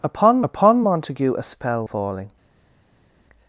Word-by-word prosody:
Upon 230 +4 +3
upon 220 +4 +3
Montague 145 - -1
a - - -7
spell 120 -3 -4
falling. 100 -2 -8
135 Hz, 105 wpm, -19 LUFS, -, -, Upon